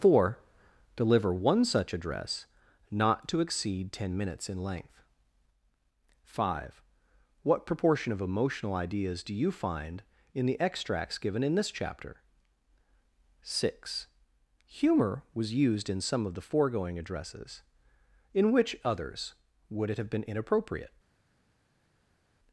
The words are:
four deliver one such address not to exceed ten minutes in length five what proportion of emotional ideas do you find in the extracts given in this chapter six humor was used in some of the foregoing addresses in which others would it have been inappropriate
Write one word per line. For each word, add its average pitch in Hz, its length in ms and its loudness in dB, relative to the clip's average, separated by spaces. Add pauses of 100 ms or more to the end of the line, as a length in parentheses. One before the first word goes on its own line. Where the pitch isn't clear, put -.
four 123 380 6 (560)
deliver 110 360 4
one 127 320 4
such 117 300 0
address 78 540 -6 (420)
not 107 380 2
to 165 120 0
exceed 98 520 -2
ten 92 260 -4
minutes 95 320 -4
in 98 80 -6
length 92 460 -8 (1200)
five - 580 -4 (640)
what - 240 2
proportion 156 440 2
of 101 80 -2
emotional 101 540 0
ideas 90 500 -2
do - 80 -8
you 123 200 -2
find 85 500 -6 (320)
in 127 140 0
the 127 120 0
extracts 110 600 -2
given 107 240 -2
in 143 100 2
this 202 160 0
chapter - 540 -10 (1200)
six - 640 -4 (580)
humor 143 580 2 (120)
was 113 180 -2
used 117 340 2
in 95 140 -2
some 120 240 -2
of 92 80 -4
the - 140 -10
foregoing 117 500 0
addresses 85 640 -10 (720)
in 202 180 4
which 240 320 4
others 87 520 -4 (340)
would 107 220 -2
it 104 60 -2
have 107 120 -6
been 110 140 -2
inappropriate 113 720 -2 (1600)